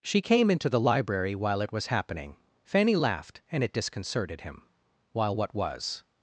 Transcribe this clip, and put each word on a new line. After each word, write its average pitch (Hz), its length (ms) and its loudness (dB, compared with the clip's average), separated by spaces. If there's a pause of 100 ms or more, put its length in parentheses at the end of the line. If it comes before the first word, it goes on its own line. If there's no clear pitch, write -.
"She - 160 0
came 226 300 4
into 170 180 2
the 127 120 4
library 104 560 2
while 101 260 0
it 104 100 -4
was 107 220 -4
happening" 80 420 -4 (300)
Fanny 208 300 2
laughed 117 460 -2 (100)
and 135 140 0
it 107 80 -4
disconcerted 98 720 -6
him. 71 200 -14 (480)
"While 107 240 0
what 107 180 -2
was 85 520 -6 (180)